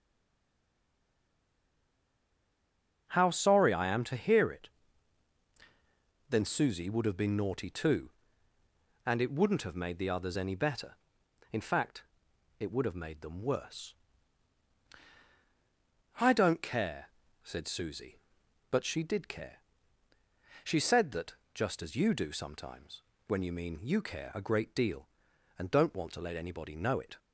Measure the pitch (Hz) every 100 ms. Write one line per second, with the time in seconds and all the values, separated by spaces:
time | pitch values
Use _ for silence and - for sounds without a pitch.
0 | _ _ _ _ _ _ _ _ _ _
1 | _ _ _ _ _ _ _ _ _ _
2 | _ _ _ _ _ _ _ _ _ _
3 | _ 180 180 - 202 202 160 90 92 107
4 | 120 123 - 220 120 69 - _ _ _
5 | _ _ _ _ _ _ - _ _ _
6 | _ _ _ 113 101 - 147 87 87 113
7 | 110 90 104 104 101 90 92 - 160 107
8 | 65 _ _ _ _ _ _ _ _ _
9 | - 117 127 139 208 208 98 87 87 87
10 | 95 90 92 92 95 92 147 127 - -
11 | _ _ _ _ - 110 - 170 - -
12 | _ _ _ _ _ _ 104 117 123 87
13 | 80 76 78 87 120 139 - - - _
14 | _ _ _ _ _ _ _ _ _ -
15 | - - - _ _ _ _ _ _ _
16 | _ - 240 233 185 165 - 120 92 69
17 | - _ _ _ - 87 78 - 82 71
18 | 65 - _ _ _ _ _ 127 - 156
19 | 160 208 - - 65 - _ _ _ _
20 | _ _ _ _ _ - - 160 - 240
21 | 170 85 - - _ - 107 - 82 113
22 | 220 135 80 71 73 73 67 64 69 -
23 | _ _ - 98 90 87 85 78 113 208
24 | - - 67 - 98 110 113 - 117 69
25 | - _ _ _ _ - 92 143 160 95
26 | 80 - 85 85 85 85 78 78 107 117
27 | - - _